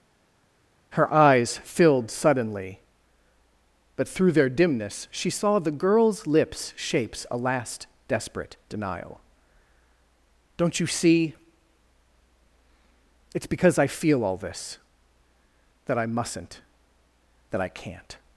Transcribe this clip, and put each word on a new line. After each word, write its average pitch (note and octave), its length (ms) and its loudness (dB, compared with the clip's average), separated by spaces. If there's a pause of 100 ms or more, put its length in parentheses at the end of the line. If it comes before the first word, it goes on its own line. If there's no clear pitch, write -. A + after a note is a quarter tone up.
(920)
Her D#3 200 2
eyes C#3 520 6
filled C3+ 460 4
suddenly, G#2+ 720 0 (1160)
but C3 120 -2
through F#3 240 2
their C#3 160 4
dimness B2+ 640 -2
she - 200 -4
saw G#3 280 0
the D#3+ 120 -2
girl's G3+ 580 2
lips - 480 0
shapes - 560 -4
a B2 60 -4
last B2+ 500 -6 (200)
desperate - 500 -6 (120)
denial: F#2+ 520 -8 (1400)
"Don't E3+ 240 -2
you E3 60 0
see E3 480 2 (2000)
it's - 120 -6
because E3+ 320 2
I C#3+ 80 4
feel C#3 380 0
all F#2 120 -2
this F2+ 420 -12 (1080)
that A#2+ 120 -2
I A2+ 80 -2
mustn't A2+ 540 -8 (880)
that G2 100 -4
I F#2 80 -2
can't?" - 500 -16 (180)